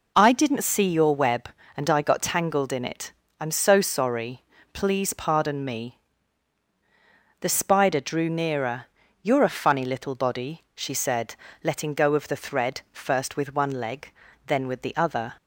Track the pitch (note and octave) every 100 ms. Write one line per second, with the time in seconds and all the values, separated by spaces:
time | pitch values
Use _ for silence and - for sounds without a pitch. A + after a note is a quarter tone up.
0 | _ F3+ G#3+ C4 D4+ C4+ - - G3 D#3+
1 | D#3 C#3+ C3 A#2+ - _ - - D3 D3+
2 | D3+ - - F3 E3+ D3 C3+ C3 B2 -
3 | - _ _ _ D#3 - - G3 F#3+ -
4 | B2+ A#2 A#2 B2+ _ _ _ - G3 G3
5 | G3 - - D#3 D3+ C#3+ C3+ A2+ A#2+ _
6 | _ _ _ _ _ _ _ _ _ _
7 | _ _ _ _ F3+ - - G3 G3 D3+
8 | - D#3+ E3 E3 E3 D3 B2+ B2 - _
9 | _ _ F#3+ C#4 A3 - D#3 C#3 B2+ C3
10 | - C3 B2+ B2 B2+ E3 _ - - C3+
11 | - A#2+ A2+ - - - D#3+ D3 D3+ C#3+
12 | D3 D3 - C#3+ - C#3 B2 - _ -
13 | - C3 C3+ - C#3 C#3 C#3+ C3 A2+ C3+
14 | - _ - _ - C#3+ C3 B2+ B2+ D3+
15 | E3 B2 A2+ -